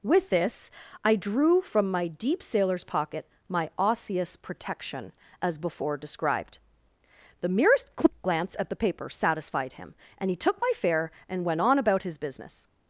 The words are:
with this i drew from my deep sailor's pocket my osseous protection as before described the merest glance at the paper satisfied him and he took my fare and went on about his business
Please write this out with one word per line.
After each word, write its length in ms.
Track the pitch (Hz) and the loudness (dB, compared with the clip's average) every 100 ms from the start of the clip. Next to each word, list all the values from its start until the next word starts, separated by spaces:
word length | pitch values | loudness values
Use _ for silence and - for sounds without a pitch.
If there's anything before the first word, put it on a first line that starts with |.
with 280 | 202 359 - | 4 4 4
this 400 | 175 190 - - - - - | 2 2 -2 -6 -14 -20 -2
i 120 | 214 | 2
drew 460 | 220 202 220 302 359 | 2 2 2 4 4
from 300 | - 214 196 | 4 0 2
my 160 | 185 175 | -2 -4
deep 340 | 156 233 359 | -4 -2 -2
sailor's 420 | - 208 190 180 | 0 2 2 0
pocket 440 | - 165 151 156 - _ _ | -2 -4 -2 -8 -10 _ _
my 220 | 175 160 - | -2 -2 0
osseous 580 | 202 233 - 180 175 | 0 0 -2 -2 -2
protection 760 | - - 165 - - - 135 98 _ - - | -4 -8 -10 -8 -8 -8 -8 -10 _ -20 -4
as 160 | 175 156 | -4 -2
before 400 | 165 - 147 147 | -6 -4 -4 -4
described 640 | 151 - 156 117 - - _ _ _ _ _ - - _ | -6 -2 0 0 -4 -18 _ _ _ _ _ -20 -20 _
the 60 | 180 | -2
merest 420 | 190 339 523 - - - - | 4 4 4 0 0 0 2
glance 340 | 190 160 180 - | -2 -2 -2 -6
at 120 | 147 | -6
the 60 | 185 | -2
paper 320 | 214 - 135 | -2 -2 -8
satisfied 680 | - 180 156 - 151 131 | -2 0 0 -4 -4 -6
him 200 | - 80 - - _ | -10 -18 -18 -20 _
and 120 | 190 | -4
he 60 | 180 | 0
took 240 | 349 392 | -2 0
my 120 | 494 | -2
fare 380 | - 175 160 165 - - | 0 0 0 -2 -10 -8
and 160 | 185 | -4
went 160 | 170 160 | -2 0
on 180 | 208 269 | 2 4
about 240 | 214 190 | 2 0
his 160 | 185 156 | -2 -8
business 480 | 147 - - - - _ | -8 -8 -10 -10 -10 _